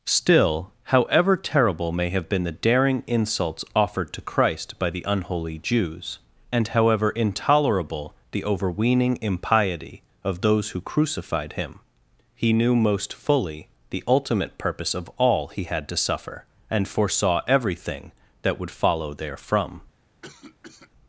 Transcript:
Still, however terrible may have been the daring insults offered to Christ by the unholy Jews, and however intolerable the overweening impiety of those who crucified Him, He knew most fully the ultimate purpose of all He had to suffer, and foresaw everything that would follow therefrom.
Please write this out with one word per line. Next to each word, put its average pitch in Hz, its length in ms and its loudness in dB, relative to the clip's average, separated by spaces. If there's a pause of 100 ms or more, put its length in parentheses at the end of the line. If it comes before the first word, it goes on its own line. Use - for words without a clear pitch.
Still, 92 640 2 (120)
however 170 520 4
terrible 87 540 0
may 87 180 0
have 90 180 -2
been 92 160 0
the 85 80 -2
daring 127 540 2
insults 107 580 -2 (120)
offered 95 380 0
to - 80 -12
Christ - 580 -2
by 90 100 0
the 85 180 -6
unholy 85 520 -2
Jews, 92 580 -2 (340)
and 117 180 0
however 110 420 2
intolerable 104 1040 0 (160)
the 104 120 -4
overweening 107 800 0
impiety 98 800 -2 (220)
of 95 180 -2
those 107 300 2
who 92 100 -6
crucified 85 720 -2
Him, 80 280 -8 (520)
He 117 180 0
knew 117 240 4
most 107 380 2
fully 87 560 -2 (220)
the - 160 -6
ultimate 120 500 2
purpose 85 380 -4
of 87 120 -6 (100)
all 101 320 2
He 92 160 -6
had 78 240 -4
to 85 80 -6
suffer, - 500 -4 (200)
and 101 200 0
foresaw 98 600 0
everything 90 640 -2 (300)
that - 180 0
would 90 120 -6
follow 80 420 0
therefrom. 78 680 -4 (1300)